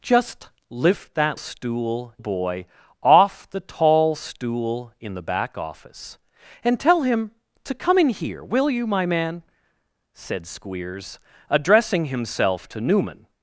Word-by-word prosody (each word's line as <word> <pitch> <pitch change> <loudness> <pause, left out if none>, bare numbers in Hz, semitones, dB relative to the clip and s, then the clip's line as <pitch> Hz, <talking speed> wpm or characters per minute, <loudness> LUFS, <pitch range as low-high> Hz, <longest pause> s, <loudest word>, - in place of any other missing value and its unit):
Just 240 -1 +1 0.2
lift 165 +11 0
that 150 -1 +1
stool 120 0 -6
boy 90 -5 -5 0.4
off 195 0 +6
the 195 - -6
tall 160 -3 +3
stool 120 -3 -6
in 105 -4 -10
the 90 - -9
back - - -4
office, 80 -1 -11 0.4
and 240 0 +2
tell 340 +2 +4
him 230 -4 0 0.3
to 270 - -5
come 365 +9 +2
in 320 -7 +5
here, 220 - -7
will 270 +5 +1
you, 240 -3 -2
my 195 -4 0
man?' 170 0 -2 0.7
said 85 -3 -8
Squeers, 90 0 -10 0.3
addressing 185 +3 +4
himself 115 -8 -2
to - - -10
Newman. - - -1
155 Hz, 135 wpm, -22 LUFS, -, 0.7 s, off